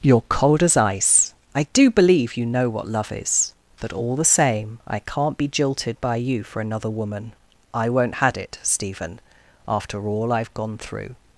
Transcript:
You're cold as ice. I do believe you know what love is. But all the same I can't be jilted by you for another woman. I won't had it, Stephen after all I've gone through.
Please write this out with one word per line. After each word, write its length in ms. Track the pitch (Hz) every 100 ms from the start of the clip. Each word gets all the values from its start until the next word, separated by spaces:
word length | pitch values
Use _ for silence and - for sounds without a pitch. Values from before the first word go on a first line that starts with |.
You're 220 | 139 120 -
cold 340 | - 139 151
as 140 | 170 135
ice. 540 | 107 98 - - - _ _
I 140 | 135 151
do 180 | - 269
believe 460 | 220 180 180 117 -
you 80 |
know 240 | 117 123 123
what 180 | 110 -
love 240 | 110 104
is. 420 | - - - - _ _ _
But 140 | 113
all 220 | 95 120
the 100 | 131
same 540 | 165 233 139 107 107 117 -
I 120 | 107
can't 380 | - - 151 139
be 100 | 143
jilted 500 | - 139 135 - 113
by 160 | 131 117
you 260 | 123 120
for 180 | 101 110
another 280 | 110 110 110
woman. 440 | 110 107 104 110 - _ _ _
I 160 | 120 113
won't 260 | 127 120
had 240 | - 135 98
it, 220 | 95 -
Stephen 560 | - - 101 92 85 104 _ _ _ _ -
after 300 | 104 - 101
all 340 | 104 107 117
I've 200 | 117 113
gone 240 | - 110 107
through. 360 | - 107 101 123 _